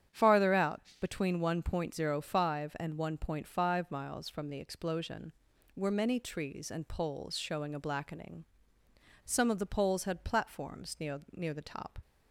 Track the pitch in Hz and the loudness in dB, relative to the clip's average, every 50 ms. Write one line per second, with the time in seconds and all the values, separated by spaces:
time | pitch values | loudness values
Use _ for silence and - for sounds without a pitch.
0 | _ _ _ - 226 220 214 208 196 190 190 190 170 147 - - _ - - _ | _ _ _ 6 8 10 10 10 8 6 6 6 4 2 0 -4 _ -20 -6 _
1 | - 180 - - 196 185 175 175 165 165 170 175 160 - - 175 165 - - - | -4 -4 0 0 2 2 2 2 2 2 2 2 0 0 0 0 -2 -2 -2 -2
2 | 160 151 147 147 151 - - 190 175 165 151 147 151 151 - - 170 160 151 151 | 0 0 0 0 -2 0 2 2 2 2 0 -2 -4 -6 -6 -6 -6 -4 -2 -2
3 | 160 156 160 151 - - 156 151 - - - 185 180 175 175 175 170 - 147 139 | -2 -2 -2 -4 -4 -4 -4 -4 -6 -4 0 0 2 2 2 0 0 -2 -6 -6
4 | 139 139 - - - - - - 151 147 143 135 - - - - - 165 160 165 | -6 -6 -8 -8 -10 -8 -8 -8 -8 -6 -8 -10 -10 -12 -12 -6 -4 -2 -2 -2
5 | 160 - - - - 160 - _ _ _ _ _ _ _ _ - 190 202 202 208 | -4 -6 -10 -10 -12 -14 -16 _ _ _ _ _ _ _ _ -2 0 0 2 2
6 | 214 233 254 240 - - - 175 151 135 - - 147 - - 165 156 _ - - | 2 2 0 0 -2 -6 -6 -6 -6 -6 -8 -10 -10 -8 -6 -8 -6 _ -4 -2
7 | 170 151 139 - - - - - - - 165 151 147 147 147 143 147 151 143 139 | -2 -2 -4 -6 -8 -8 -6 -6 -4 -4 -4 -4 -4 -4 -6 -6 -4 -4 -4 -4
8 | 147 - 156 160 - - 170 165 160 _ _ - - _ _ _ _ _ _ - | -4 -8 -12 -12 -12 -12 -14 -16 -16 _ _ -20 -20 _ _ _ _ _ _ -20
9 | _ - - - _ - - - 240 240 220 180 202 - - 214 202 190 190 185 | _ -20 -20 -20 _ -2 2 4 4 4 4 2 0 -2 2 4 4 4 4 2
10 | - 202 180 - - - - 220 - - - - 143 127 - - - - - - | 0 -2 -4 -2 -2 2 2 2 2 0 -8 -10 -8 -8 -8 -10 -10 -10 -8 -6
11 | 160 147 139 143 156 - - - 175 160 147 151 - - - - - - _ - | -6 -6 -6 -8 -10 -14 -8 -4 -4 -4 -4 -4 -8 -8 -10 -8 -10 -8 _ -14
12 | - _ _ _ _ _ | -16 _ _ _ _ _